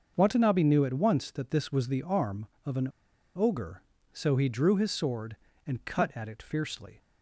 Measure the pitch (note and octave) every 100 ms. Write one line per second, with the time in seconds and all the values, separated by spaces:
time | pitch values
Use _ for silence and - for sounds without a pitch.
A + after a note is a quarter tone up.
0 | _ - G3+ A#3+ A3+ F#3 D3+ D3 C#3 C3
1 | G#3+ D3+ - - C3 D3+ - C3+ B2 C3
2 | D#3 G3 A2 G2 A2 _ - C3 C3 -
3 | _ _ _ E3+ A3+ D#3+ E2+ F#2+ _ _
4 | _ - D3+ C3 C#3 A#2 E3 G3+ G#3+ -
5 | D3 A#2 A2+ A2+ _ _ - B2+ - -
6 | C3+ A#2+ A2 A2 - D3+ D3+ - F#2+ G#2
7 | _ _